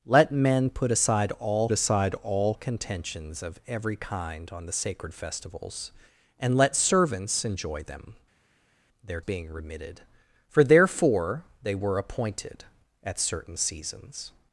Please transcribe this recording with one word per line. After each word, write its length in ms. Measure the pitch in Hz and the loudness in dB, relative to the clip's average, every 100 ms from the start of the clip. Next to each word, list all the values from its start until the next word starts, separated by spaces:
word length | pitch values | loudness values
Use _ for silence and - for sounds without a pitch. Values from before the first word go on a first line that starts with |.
Let 260 | - 131 156 | 6 6 6
men 400 | 143 135 131 127 | 4 4 4 0
put 200 | - 127 | 0 0
aside 400 | 113 - 107 104 | 2 2 2 0
all 360 | - 110 107 113 | -4 -4 0 0
aside 420 | 104 - 104 98 - | 0 2 2 2 -2
all 380 | 104 98 104 | -4 0 0
contentions 880 | 107 - 117 - 92 - - 78 80 | 0 -6 -8 -6 -8 -8 -10 -10 -10
of 180 | 85 - - | -10 -12 -10
every 300 | 117 110 107 | -6 -4 -6
kind 540 | - 98 82 80 82 | -6 -6 -6 -10 -12
on 160 | 90 85 | -12 -8
the 40 | |
sacred 440 | - - 92 87 - | -6 -6 -8 -12 -10
festivals, 760 | 82 - 92 - 92 - - - - _ _ _ | -10 -10 -12 -12 -12 -12 -14 -18 -20 _ _ _
and 180 | 127 127 | 0 4
let 200 | 135 - | 4 4
servants 680 | - 190 170 98 101 - | 2 4 2 -2 -4 -4
enjoy 380 | 117 95 80 76 | -4 -4 -6 -8
them, 320 | 76 71 - - _ _ _ _ _ _ _ _ | -10 -14 -16 -20 _ _ _ _ _ _ _ _
their 180 | 98 85 | -10 -8
being 300 | - 92 80 | -6 -6 -8
remitted, 500 | 80 78 78 78 - - _ _ _ _ | -10 -10 -12 -12 -16 -20 _ _ _ _
for 160 | - | 4
therefore 800 | 135 160 185 - 160 101 85 139 - _ | 10 10 8 4 2 4 0 -4 -10 _
they 140 | 107 | -4
were 240 | 98 101 95 | -2 0 -2
appointed 680 | - - 110 98 - - - _ _ _ | -2 -4 -4 -4 -12 -16 -20 _ _ _
at 160 | 98 90 | -8 -4
certain 380 | - 82 - 85 | -4 -4 -8 -6
seasons. 760 | - 78 78 - - - - _ _ | -4 -4 -12 -14 -16 -16 -16 _ _